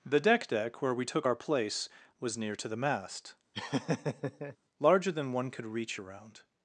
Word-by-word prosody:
The 145 - +4
deck 230 +7 +6
deck 115 +2 -2
where 130 -3 +2
we 125 +1 -1
took 135 +3 0
our 125 -1 +5
place 105 -2 0 0.3
was 120 -2 -2
near 105 -2 -3
to - - -5
the 110 - -5
mast, 135 -8 -2 1.4
larger 185 +6 +7
than 150 -7 -3
one 125 +1 -1
could 120 -2 -10
reach 115 0 -4
around. 100 +2 -15
125 Hz, 170 wpm, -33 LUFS, 110-145 Hz, 1.4 s, larger